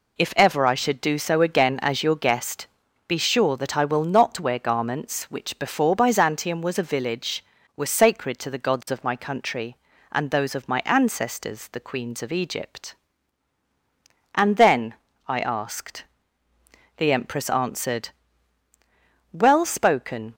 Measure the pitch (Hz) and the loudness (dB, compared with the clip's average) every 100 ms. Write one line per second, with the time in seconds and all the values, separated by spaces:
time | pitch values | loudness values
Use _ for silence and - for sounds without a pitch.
0 | _ - 170 - 190 147 131 131 - 135 | _ -4 0 6 6 6 2 2 -2 -2
1 | 156 147 - 160 165 156 131 135 143 135 | -2 -2 0 2 4 4 2 2 -2 0
2 | 156 156 131 120 - - - _ _ _ | 0 2 2 0 -4 -12 -16 _ _ _
3 | - 165 - 247 185 131 135 151 147 151 | -6 -4 0 2 2 0 -2 -2 0 0
4 | 160 208 240 - 143 123 120 117 117 135 | 4 4 4 0 -2 -2 -2 -2 -2 -6
5 | - - - - - - 147 - 156 190 | -8 -10 -8 -10 -10 -10 -10 0 2 4
6 | 247 214 165 156 180 170 170 180 165 139 | 2 4 2 0 -6 -4 -4 -4 -2 -4
7 | 123 117 - - _ _ _ - 143 - | -2 -6 -6 -8 _ _ _ -8 -4 4
8 | 226 - 135 120 139 127 135 131 - 131 | 4 4 -8 -8 -8 -4 -2 -2 -4 -6
9 | 127 - - 135 - 131 113 120 _ _ | -4 -6 -8 -8 -6 -8 -10 -12 _ _
10 | _ - 147 143 139 139 - 127 - 262 | _ -4 0 -2 -2 -6 -4 -4 0 2
11 | 247 - 120 - - 107 - - - 131 | 2 0 -6 -6 -10 -12 -12 -14 -8 -8
12 | 120 117 117 170 180 - - - - - | -8 -8 -6 -4 -4 -6 -10 -14 -18 -20
13 | _ _ _ _ _ _ _ _ _ _ | _ _ _ _ _ _ _ _ _ _
14 | _ _ _ - 208 208 220 127 113 - | _ _ _ 0 2 6 6 6 -2 -10
15 | _ _ - 127 - 113 107 - - - | _ _ -4 -2 0 -4 -6 -12 -12 -18
16 | - _ _ _ _ _ _ _ _ - | -20 _ _ _ _ _ _ _ _ -2
17 | 156 127 - 151 - 131 127 - 135 117 | 0 0 -2 -6 -2 -2 -2 -4 -4 -6
18 | - _ _ _ _ _ _ _ _ _ | -8 _ _ _ _ _ _ _ _ _
19 | _ _ _ 165 233 302 339 - 202 135 | _ _ _ 2 4 4 2 2 2 2
20 | - 120 110 | -2 -10 -10